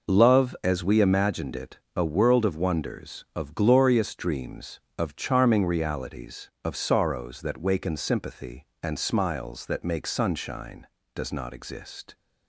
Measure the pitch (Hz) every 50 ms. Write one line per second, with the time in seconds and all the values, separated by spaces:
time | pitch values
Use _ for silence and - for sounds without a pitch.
0 | _ - 95 98 113 123 127 135 131 123 - - - 92 92 87 92 92 107 110
1 | 104 95 95 98 101 101 95 - 76 65 - 65 65 - - _ _ _ _ 95
2 | 87 80 76 90 110 123 123 123 110 101 76 80 90 92 87 82 67 64 53 50
3 | - - - - - _ _ 87 76 71 76 - 104 113 127 131 135 131 127 117
4 | 104 - - - - 90 78 67 64 58 55 55 57 - - - _ _ _ -
5 | 85 78 - - - - 127 127 127 123 110 104 98 87 87 82 80 78 76 69
6 | 64 60 65 62 60 58 - - - _ _ _ _ 82 76 - - - 135 110
7 | 90 80 69 62 60 60 64 - 85 76 - - 78 95 95 92 - 95 78 73
8 | - - - 78 - - - - 71 62 60 67 _ _ _ _ - 80 76 71
9 | - - - 107 95 87 78 64 57 58 60 - - - 82 - - 87 85 78
10 | - - - - 117 101 85 - - - 60 55 57 57 50 50 53 _ _ _
11 | _ _ _ - 67 - 78 69 64 62 - - - - 65 53 - - - -
12 | - - - _ _ _ _ _ _